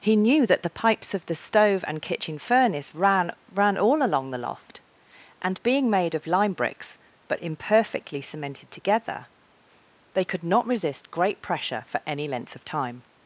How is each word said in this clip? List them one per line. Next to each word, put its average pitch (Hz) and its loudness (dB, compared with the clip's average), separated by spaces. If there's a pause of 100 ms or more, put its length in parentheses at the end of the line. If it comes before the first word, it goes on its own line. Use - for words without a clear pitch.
He 220 4
knew 233 4
that 180 2
the - -4
pipes - 0
of 190 -6
the 165 -2
stove 208 2
and 156 -6
kitchen - -6
furnace 226 0
ran 185 2 (180)
ran 196 2
all 277 4
along 135 0
the 127 -6
loft, - -10 (640)
and 185 -2
being 254 2
made 175 2
of 151 -4
lime 190 2
bricks - -4 (300)
but - -2
imperfectly 170 0
cemented 143 -10
together, - -2 (880)
they 185 0
could 170 -6
not 185 2
resist 196 -4
great 180 -2
pressure 131 -4
for - -4
any 147 -4
length 127 -6
of - -18
time. 123 -6 (220)